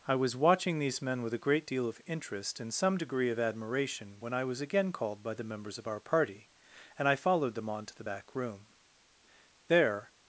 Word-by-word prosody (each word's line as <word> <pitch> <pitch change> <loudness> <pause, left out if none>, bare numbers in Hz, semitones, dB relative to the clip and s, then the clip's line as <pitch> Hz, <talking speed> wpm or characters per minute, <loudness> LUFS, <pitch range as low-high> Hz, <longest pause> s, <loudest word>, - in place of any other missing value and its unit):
I 135 - +4
was 130 -2 +1
watching 175 +3 +5
these 135 -3 0
men 130 -2 -2
with 115 0 -4
a 120 - -4
great 150 +2 +3
deal 130 -2 -1
of 115 0 -7
interest 155 -12 -5
and 115 -2 -7
some 190 - +3
degree 130 -7 0
of 115 0 -2
admiration 110 -1 -2
when 120 +1 -8
I 130 +1 0
was 130 +2 -4
again 190 +5 +1
called 105 -2 -4
by 110 0 -4
the 120 - -8
members 105 -2 -8
of - - -11
our 105 -1 -4
party, 115 -11 +1 0.5
and 145 - -1
I 140 0 +7
followed 145 -6 +2
them 110 -1 -6
on 105 0 -5
to - - -13
the - - -14
back 100 +5 -8
room. 110 -6 -5 1.0
There 110 -12 +5
125 Hz, 215 wpm, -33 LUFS, 110-145 Hz, 1.0 s, I